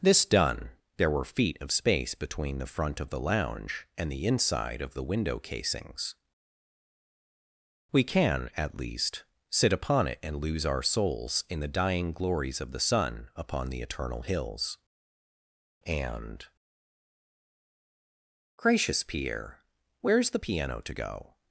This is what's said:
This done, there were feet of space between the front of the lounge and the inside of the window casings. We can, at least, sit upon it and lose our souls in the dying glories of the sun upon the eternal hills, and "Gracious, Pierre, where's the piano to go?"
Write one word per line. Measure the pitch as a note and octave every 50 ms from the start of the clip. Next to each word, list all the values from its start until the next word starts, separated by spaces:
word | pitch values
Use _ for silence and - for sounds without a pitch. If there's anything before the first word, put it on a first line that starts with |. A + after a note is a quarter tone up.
| F3+
This | F#3 G3 - -
done, | - G#2+ G2 E2 C2+ A#1 A#1 A#1+ - - _ _ _ _
there | - F#2 D#2
were | D2+ C#2+ B1+
feet | - - - A#2+ F2 - -
of | - -
space | - - - A#2+ G2 C#2 B1+ - -
between | _ - - - D#2 D2+ C#2 C2+
the | C2+ C2
front | - - - D#2 D2+ C#2 -
of | - -
the | C2+ B1+
lounge | B1+ D#2 G#2 A2 D#2+ A#1 A1 G#1 G#1 G1+ - - - _ _
and | - F2 D2+
the | C#2 C2 D#2
inside | G#2+ C3 A#2 - - - A#1+ A1 A#1 A1+ B1
of | C#2 C2+ -
the | C2+ B1+
window | C2+ F#2+ A#2 G#2 - B1
casings. | - - - - A1+ - - - - - - - - - - - _ _ _ _ _ _ _ _ _ _ _ _ _ _ _ _ _ _ _ _ _ _ _ _ _ _ _ _ _ _ _ _ _ _ _
We | - C#3 B2+
can, | - - F#3+ F3 G#2+ C#2 B1+ B1+ A#1+ -
at | - D2+ - -
least, | - C2 A1+ A1+ A#1 - - - - - _ _ _ _ _
sit | - - - G#2+
upon | F#2+ - - - C#3+ C3+ F#2+
it | C2 A#1+ - -
and | D#2 D2+
lose | C#2+ D2 D#2 D#2+ D#2+ D2+
our | D#2 C2+ C2+ -
souls | - - A2+ G#2 F2 C2 A1+ A#1+ B1 - - - _
in | F2+ D#2
the | D2
dying | D2 C#2+ F#2 F#2 F#2+ F#2 F2 F2 E2+ D#2+
glories | - F#2 F#2 F2+ D#2 C2+ C2 C2 -
of | C#2 B1+
the | C2 C2
sun | - - B2 A2 E2+ A#1+ A1+ A1 A#1 - _
upon | - - - - C2+ B1+ C2
the | C2 B1
eternal | B1 - - - C2 B1+ A#1+ A1+
hills, | - - F#2 E2 B1+ A1 G#1 G#1+ - - - _ _ _ _ _ _ _ _ _ _ _ _ _ _ _ _ _ _ _ _ _ _
and | F2 E2 D2 C2+ B1 A1+ A1+ A1 A1 G#1+ G#1 - - _ _ _ _ _ _ _ _ _ _ _ _ _ _ _ _ _ _ _ _ _ _ _ _ _ _ _ _ _ _ _ _ _ _ _ _ _ _ _ _ _
"Gracious, | - - A3+ A#3+ A3 - - - - -
Pierre, | - - D2 C2+ B1+ A1 A1 G#1+ - - _ _ _ _ _ _ _ _ _
where's | - A#3+ G#3+ A#3+ A#3+ -
the | -
piano | A3 - - G2 D#2+ C#2+ C2+ B1 G#1+
to | - -
go?" | - G1+ A1+ G1+ G1+ G1+ - - _ _ _ _